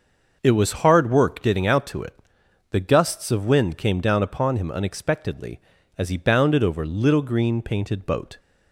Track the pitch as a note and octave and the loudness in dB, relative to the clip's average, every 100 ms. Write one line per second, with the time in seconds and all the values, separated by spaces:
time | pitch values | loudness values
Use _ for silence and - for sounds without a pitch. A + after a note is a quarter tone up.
0 | _ _ _ _ C3+ A2 G2+ - D#3 E3 | _ _ _ _ 2 4 2 2 4 4
1 | B2 C3 A2+ - A#2+ F#2+ F#2+ C3+ - - | 4 2 2 0 -2 0 2 0 -2 -12
2 | - _ _ _ _ _ _ G2+ F#2 C#3 | -12 _ _ _ _ _ _ -6 4 2
3 | E3+ - - A2+ G#2 C#3+ G2 E2 A2+ F#2 | 2 -6 -4 -4 2 0 0 -2 -2 -2
4 | G#2+ G#2 G2 - C3+ B2 E2+ C#2+ G2 - | 0 0 -2 -2 -4 -2 -4 -6 -6 -6
5 | - D3+ - C2+ A#1+ A#1 _ _ _ - | -6 -6 -6 -10 -12 -14 _ _ _ -8
6 | F2+ F#2 A2+ A#2 D3 D3+ G2+ D#2+ D#2 F#2 | -6 -2 0 2 4 2 0 0 -6 0
7 | C3 D3+ C3 A#2 A#2 A#2 - G#2 G2 G2 | 2 2 0 -2 0 -2 -4 -6 -4 -6
8 | F#2+ C2+ - - _ _ _ | -4 -6 -6 -20 _ _ _